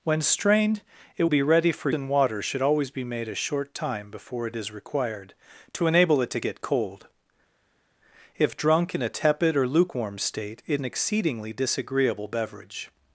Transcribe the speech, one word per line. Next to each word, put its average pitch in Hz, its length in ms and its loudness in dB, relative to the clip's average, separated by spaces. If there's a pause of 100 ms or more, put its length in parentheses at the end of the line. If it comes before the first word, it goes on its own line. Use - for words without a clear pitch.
When 156 180 0
strained, 214 600 2 (360)
it 170 100 4
be 147 140 4
ready 160 300 4
for - 200 -4
and 139 160 -2
water 131 340 2
should 127 200 -4
always 143 280 2
be 131 140 -6
made 120 240 -4
a 104 60 -6
short 143 400 -6
time 107 360 -6
before 117 360 -6
it 110 100 -6
is 104 160 -6
required, 107 640 -6 (400)
to 170 120 -2
enable 160 360 4
it 120 80 -2
to 120 100 -4
get 110 240 -4
cold: 104 460 -2 (1300)
if 147 160 2
drunk 165 400 2
in 139 80 -2
a 113 60 0
tepid 156 480 2
or 131 100 4
lukewarm 127 520 0
state, 107 480 -6
it 143 140 0
an 135 60 -4
exceedingly 123 680 -2
disagreeable 123 760 0
beverage. 104 600 -6 (260)